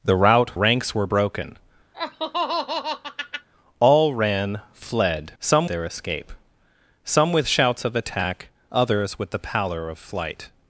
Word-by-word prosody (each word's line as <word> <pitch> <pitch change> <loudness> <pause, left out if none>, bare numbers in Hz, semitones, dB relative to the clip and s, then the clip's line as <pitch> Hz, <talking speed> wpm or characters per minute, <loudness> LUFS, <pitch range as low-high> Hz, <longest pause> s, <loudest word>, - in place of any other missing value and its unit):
The 95 - +4
rout 115 +4 +5
ranks 110 +7 +2
were 105 -2 0
broken, 100 +1 -1 2.2
all 145 +3 +6
ran, 105 -2 -1
fled, 80 -1 -2
some 155 +3 +3
their 85 -1 -4
escape, 85 - -7 0.7
some 155 +3 +3
with 155 -7 +2
shouts 125 0 +3
of 120 -1 -3
attack, 90 -5 -3 0.2
others 105 -5 0
with - - -6
the - - -4
pallor 85 -4 -4
of 80 - -11
flight. - - -8
105 Hz, 125 wpm, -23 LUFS, 95-125 Hz, 2.2 s, all